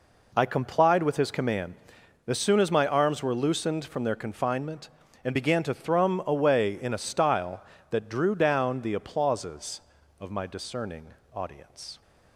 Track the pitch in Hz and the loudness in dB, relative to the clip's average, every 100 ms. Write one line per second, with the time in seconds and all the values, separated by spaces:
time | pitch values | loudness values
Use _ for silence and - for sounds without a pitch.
0 | _ _ _ - 131 143 127 - 165 180 | _ _ _ 0 0 0 -2 4 4 6
1 | 151 143 135 - 127 104 87 - - - | 2 0 -2 -2 -2 -2 -4 -12 -20 -20
2 | - _ - 127 - 208 180 165 139 143 | -20 _ -4 -2 2 4 4 4 4 4
3 | 147 147 135 120 143 165 165 156 147 135 | 2 0 -2 0 0 0 -2 -4 -6 -4
4 | 117 107 113 104 123 127 147 156 - _ | -2 -2 -6 -2 -2 -2 -4 -10 -16 _
5 | _ _ 127 131 127 165 147 123 - 170 | _ _ -2 0 2 2 0 -6 0 2
6 | 190 185 - 147 147 131 104 101 123 113 | 2 0 -2 2 4 4 2 -2 -4 -4
7 | - - 156 113 90 92 - - _ 113 | -4 0 2 2 -2 -10 -16 -20 _ -4
8 | 107 113 180 202 156 139 127 127 113 101 | -4 -2 0 2 2 4 0 -2 -2 -4
9 | - 156 147 117 90 73 - - _ _ | -4 -2 0 0 -4 -12 -12 -14 _ _
10 | _ _ 95 101 95 95 - 127 107 82 | _ _ -8 -6 -6 -10 -8 -8 -8 -10
11 | 80 - _ 101 87 71 - - - - | -16 -20 _ -10 -10 -12 -20 -18 -18 -18
12 | _ _ _ | _ _ _